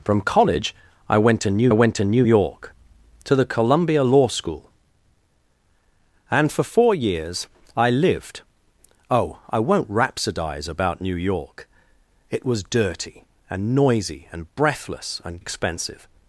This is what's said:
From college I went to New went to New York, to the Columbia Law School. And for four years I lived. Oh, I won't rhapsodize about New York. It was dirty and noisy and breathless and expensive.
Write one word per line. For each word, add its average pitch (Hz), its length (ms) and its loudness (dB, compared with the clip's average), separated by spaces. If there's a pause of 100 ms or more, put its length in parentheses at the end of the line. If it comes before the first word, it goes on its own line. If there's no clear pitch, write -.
From 104 180 0
college - 540 0 (340)
I 107 80 4
went 110 240 4
to 104 100 -2
New 117 200 2
went 113 240 4
to 104 100 0
New 117 200 2
York, 107 500 2 (520)
to 139 100 2
the 131 100 2
Columbia 147 580 2
Law 131 240 4
School. - 420 -8 (1600)
And 147 220 2
for - 120 -2
four 233 320 2
years 90 520 -4 (280)
I 120 160 2
lived. 127 500 -2 (680)
Oh, - 300 0 (100)
I 113 100 -2
won't 135 320 0
rhapsodize 85 760 -4
about 87 320 -4
New 92 140 -4
York. 87 520 -4 (640)
It - 140 -6
was 117 180 -2
dirty - 600 -4 (240)
and 101 260 -4
noisy 117 560 0
and 82 240 -12
breathless - 680 -4
and 85 180 -12
expensive. - 720 -8 (200)